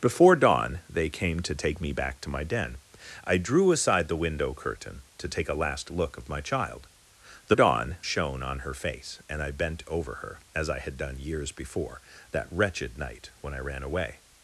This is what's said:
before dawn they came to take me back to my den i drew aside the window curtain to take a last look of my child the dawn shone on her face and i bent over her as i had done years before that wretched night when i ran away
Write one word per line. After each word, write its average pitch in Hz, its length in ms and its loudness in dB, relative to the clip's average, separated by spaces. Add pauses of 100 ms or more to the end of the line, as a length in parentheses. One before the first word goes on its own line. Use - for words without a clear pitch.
before 170 340 8
dawn 82 540 4
they 82 220 0
came 85 300 -2
to 90 120 -4
take 78 260 -2
me 73 120 -4
back 67 300 -6
to - 80 -8
my 69 140 -4
den 78 340 -4 (460)
i 92 140 2
drew 151 340 6
aside 95 360 4
the 80 160 0
window 73 320 0
curtain - 480 -8 (160)
to - 80 -8
take - 200 -4
a 76 60 -2
last 73 380 -4
look 82 260 -2
of - 100 -14
my 73 140 -6
child 71 460 -4 (580)
the 107 100 8
dawn 76 540 6
shone 69 360 -2
on 67 180 -6
her 67 140 -10
face - 540 -8
and 76 160 -6
i 71 80 -6
bent 82 360 -4
over 78 280 -4
her - 240 -12 (160)
as 78 140 -2
i 67 100 -2
had 69 160 -10
done 67 240 -8
years 73 320 -6
before - 500 -8 (300)
that 73 180 -4
wretched 82 480 -2
night 60 340 -10 (100)
when 71 120 -8
i 65 60 -8
ran 67 240 -8
away 76 380 -4 (220)